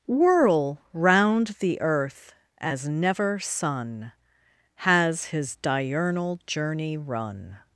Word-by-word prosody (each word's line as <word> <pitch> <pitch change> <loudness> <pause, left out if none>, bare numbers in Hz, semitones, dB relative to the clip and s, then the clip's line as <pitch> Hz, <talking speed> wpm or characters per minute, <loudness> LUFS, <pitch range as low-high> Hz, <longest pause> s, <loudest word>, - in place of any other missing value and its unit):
Whirl 245 - +4
round 205 +5 +4
the 180 -4 -1
earth 140 -4 -2 0.2
as 135 +2 -4
never 190 +6 0
sun 120 - -5 0.7
Has 170 -3 +3
his 150 -5 -5
diurnal 175 +7 -2
journey 155 +1 -4
run. 110 -8 -9
155 Hz, 95 wpm, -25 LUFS, 140-185 Hz, 0.7 s, Whirl